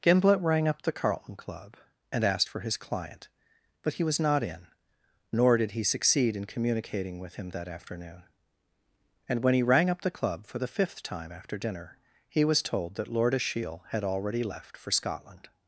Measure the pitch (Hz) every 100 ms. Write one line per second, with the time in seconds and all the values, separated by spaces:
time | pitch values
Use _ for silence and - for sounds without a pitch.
0 | 170 185 196 196 170 160 156 151 - -
1 | 110 87 - 101 - 85 101 - _ _
2 | _ 123 107 95 - 107 110 - - 101
3 | 82 76 - _ _ _ _ _ 156 -
4 | 160 151 156 147 104 82 87 _ _ _
5 | _ _ _ 113 123 117 107 110 107 113
6 | - 143 120 104 101 - 117 113 - 101
7 | 92 90 90 - 92 90 87 85 - 87
8 | 85 85 - _ _ _ _ _ _ _
9 | _ _ - 120 127 127 123 131 180 180
10 | - - 101 85 - 113 123 - 190 -
11 | - 85 82 90 - 101 110 90 82 -
12 | _ _ _ 156 151 151 - 107 87 98
13 | 104 113 120 127 - 117 87 85 - 110
14 | 98 95 104 120 113 80 - - - -
15 | - 78 - 90 - _